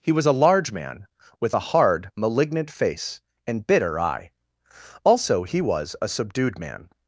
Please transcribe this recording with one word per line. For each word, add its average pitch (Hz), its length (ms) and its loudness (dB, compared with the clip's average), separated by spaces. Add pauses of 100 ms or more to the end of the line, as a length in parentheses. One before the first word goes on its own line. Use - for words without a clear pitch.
He 165 100 0
was 156 140 2
a 147 60 6
large 151 400 4
man, 80 340 -10 (340)
with 117 160 0
a 107 60 0
hard, 95 560 2
malignant 147 560 -2
face - 500 -4 (240)
and 113 220 -6
bitter 90 320 2
eye. 71 320 -4 (720)
Also, 196 400 2
he 165 180 -2
was 82 400 -4
a - 80 -4
subdued 123 500 -4
man. 73 300 -14 (200)